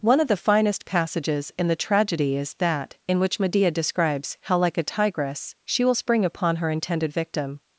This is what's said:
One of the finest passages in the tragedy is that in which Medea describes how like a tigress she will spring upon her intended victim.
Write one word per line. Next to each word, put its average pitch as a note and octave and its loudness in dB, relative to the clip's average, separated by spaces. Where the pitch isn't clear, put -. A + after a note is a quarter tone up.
One A#3+ 4
of D#4 2
the G#3 0
finest G#3 2
passages D#3 -2
in E3+ 0
the E3+ 2
tragedy E3 0
is C#3+ -4
that D#3+ -2
in F#3 2
which F#3 0
Medea F#3+ 2
describes D#3 -2
how F3+ 0
like F3 2
a D#3+ -2
tigress D3+ -4
she - -2
will B3+ 4
spring A#3 0
upon E3+ 0
her D#3+ -2
intended D#3 -2
victim. C#3+ -6